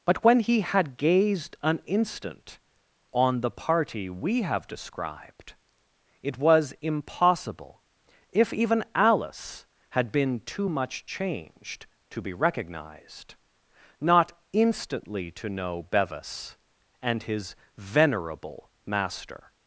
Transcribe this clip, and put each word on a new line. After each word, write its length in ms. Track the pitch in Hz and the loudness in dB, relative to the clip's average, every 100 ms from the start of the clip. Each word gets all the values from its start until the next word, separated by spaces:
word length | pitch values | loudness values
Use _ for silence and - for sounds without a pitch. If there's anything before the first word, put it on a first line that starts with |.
But 180 | - 180 | 2 6
when 160 | 226 247 | 6 6
he 220 | 220 233 | 4 0
had 360 | 180 202 156 123 | 2 0 0 0
gazed 580 | 151 185 208 196 - - | 4 4 4 0 -4 -2
an 200 | 156 160 | 0 0
instant 720 | - 202 220 - 95 69 - - _ _ _ _ _ | 0 0 0 -4 -10 -10 -18 -20 _ _ _ _ _
on 280 | 120 127 127 | 2 2 2
the 100 | 120 | -2
party 580 | - - 165 147 113 95 | -4 0 0 0 -4 -6
we 320 | 92 147 240 | -4 -2 -2
have 260 | 180 104 - | 0 -4 -4
described, 880 | 110 - - 80 76 - - - - _ _ _ _ _ _ | -14 -12 -8 -8 -8 -18 -20 -20 -20 _ _ _ _ _ _
it 140 | 135 131 | -10 0
was 360 | 151 160 139 - | 4 4 4 -6
impossible, 1000 | 156 151 - - 180 175 - 87 69 - _ _ _ _ _ | -4 -4 -6 2 2 2 -4 -12 -16 -20 _ _ _ _ _
if 220 | 208 220 | 2 2
even 300 | - 220 226 - | 2 2 0 0
Alice 720 | - 214 190 78 - - - _ _ _ | 2 4 4 0 -10 -16 -16 _ _ _
had 200 | 127 120 | -2 0
been 280 | 143 135 120 | 0 0 -2
too 280 | - - 196 | -6 -4 -2
much 400 | 151 127 - - | -2 -4 -8 -12
changed 800 | - 190 117 78 _ - - - _ _ | -6 -6 -6 -10 _ -16 -16 -18 _ _
to 120 | - | -8
be 120 | 98 | -8
recognized, 1000 | 90 160 135 85 82 76 78 - - - - _ _ _ _ - _ | 0 0 0 -8 -10 -12 -18 -20 -20 -20 -20 _ _ _ _ -20 _
not 320 | 156 175 165 _ _ | 4 4 4 _ _
instantly 800 | 214 226 220 - 127 - 104 87 | 2 2 2 -6 -8 -6 -6 -6
to 180 | - 107 | -8 -6
know 340 | 95 90 87 | -4 -4 -6
Bevis 760 | 85 104 95 73 - - - - _ _ _ _ | 0 2 2 -4 -12 -14 -16 -20 _ _ _ _
and 220 | 123 117 | -4 -4
his 320 | - 107 95 - _ - | -2 -6 -6 -16 _ -18
venerable 960 | 98 127 156 104 82 78 78 - _ _ - | 0 4 4 2 -4 -8 -10 -12 _ _ -4
master. 680 | 101 95 - - - - _ | -2 -2 -6 -14 -18 -20 _